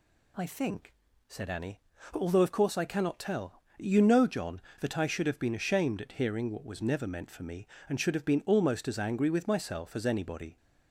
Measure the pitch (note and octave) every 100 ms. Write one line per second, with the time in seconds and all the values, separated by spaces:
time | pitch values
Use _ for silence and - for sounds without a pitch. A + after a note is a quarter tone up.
0 | _ _ _ - F3 - C4 - - _
1 | _ _ _ - F#2 F2 F2+ G2+ _ _
2 | - - F3+ F#3 F3 - G#3 - E3 G3+
3 | F3+ - - D#3+ F2+ _ _ - G3+ G3+
4 | G#3 A#3+ B3 A#2+ E2+ F2+ - - C#3 D#3+
5 | D#3 - D3+ C#3 B2 A2+ - G3 D#3 G#2
6 | - - A#2+ G#2+ A#2+ G#2+ - F#2+ A2 D3
7 | A2 F2+ - - F2 F2 G#2 - - C#3
8 | - D#3 D3 D3 - G#3 D#3+ A2+ - A2
9 | G#2+ A#2 D3+ E3+ E3+ G#3 - E2+ E2+ A#2
10 | A#2 A2 E2+ E2+ E2 - _ _ _